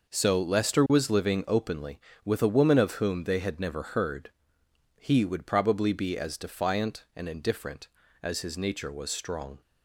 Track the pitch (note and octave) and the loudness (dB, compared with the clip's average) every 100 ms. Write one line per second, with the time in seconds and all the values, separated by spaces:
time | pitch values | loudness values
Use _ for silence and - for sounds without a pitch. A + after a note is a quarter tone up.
0 | _ - G#2 F#2 F2 G2+ - D3+ C#3 C#3+ | _ 0 2 2 2 0 2 2 4 4
1 | C3+ G#2 G2 G2 - A2 - D#2+ C#2+ D2 | 4 2 2 -2 0 0 0 -6 -8 -12
2 | - - G2+ G#2 A2 A#2 D3+ C#3 G#2 - | -20 -10 -2 2 4 6 6 6 4 0
3 | G#2 F2+ E2+ F#2+ F#2+ D#2 F2+ D2+ - A#2 | -2 -2 -2 -2 -2 -4 -6 -6 -6 -4
4 | E2+ C#2+ - _ _ _ _ _ _ _ | -4 -6 -14 _ _ _ _ _ _ _
5 | - C#3 G2 F2+ - G2+ G2+ G#2 G#2 F#2+ | 2 2 2 -2 0 2 2 2 0 0
6 | F#2+ F2+ D#2+ - - - F#2 G2 A2 - | -2 -4 -6 -8 -12 -4 0 0 -2 -6
7 | _ - F2 D#2+ A2+ - - - - _ | _ -12 -10 -4 -4 -4 -8 -12 -18 _
8 | _ _ E2+ F2 F2 E2 G2 G2 D2+ C#2+ | _ _ -6 -6 -6 -4 -4 -4 -8 -8
9 | C#2+ - - E2 C#2 C#2 _ _ | -8 -8 -6 -8 -8 -14 _ _